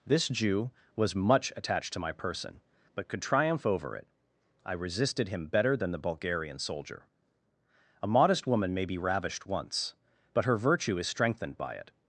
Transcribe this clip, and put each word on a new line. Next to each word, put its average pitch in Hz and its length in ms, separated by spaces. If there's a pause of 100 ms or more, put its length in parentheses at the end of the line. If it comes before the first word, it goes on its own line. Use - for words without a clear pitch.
This 147 220
Jew 110 440 (240)
was 101 200
much 107 400
attached 98 380
to 101 60
my 82 120
person, - 500 (340)
but 101 120
could 110 140
triumph 156 440
over 78 300
it; - 120 (580)
I 95 80
resisted 92 560
him 85 180
better 120 300
than 95 140
the 87 60
Bulgarian 80 640
soldier. 73 460 (960)
A 101 60
modest 147 380
woman 104 280
may 95 120
be 90 120
ravished 92 480
once, - 480 (380)
but 117 140
her 123 100
virtue 117 420
is 87 100
strengthened 107 500
by 64 160
it. - 180 (160)